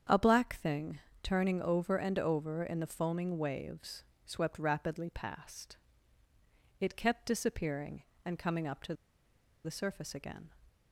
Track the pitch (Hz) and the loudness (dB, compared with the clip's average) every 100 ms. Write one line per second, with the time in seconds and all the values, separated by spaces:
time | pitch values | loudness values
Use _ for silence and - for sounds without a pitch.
0 | - 196 226 233 247 - 165 147 160 151 | 6 6 8 6 4 -2 -2 -2 -4 -10
1 | - - - 190 190 180 - 175 175 190 | -14 -10 0 2 4 2 2 2 2 0
2 | 196 190 160 156 156 156 170 165 160 - | 2 2 2 0 -2 -4 -2 -2 -4 -2
3 | 165 170 180 170 147 131 - 160 - - | 0 0 -2 -2 -2 -2 -6 -10 -12 -14
4 | - _ - - 160 - 151 151 165 156 | -16 _ -12 -2 -2 0 0 0 -2 -4
5 | 170 - 107 - - - - - _ _ | -8 -6 -8 -8 -14 -16 -16 -20 _ _
6 | _ _ _ _ _ _ _ _ 190 - | _ _ _ _ _ _ _ _ -4 2
7 | 226 240 - 233 233 - 160 143 143 143 | 2 2 -2 0 0 0 -2 -2 -6 -10
8 | - _ 175 175 180 165 156 135 - 160 | -16 _ -6 -2 0 0 -2 -6 -8 -10
9 | _ _ _ _ _ _ 160 - 196 - | _ _ _ _ _ _ -10 -4 -4 -4
10 | - - - - 160 - - _ _ | -10 -8 -10 -12 -16 -20 -20 _ _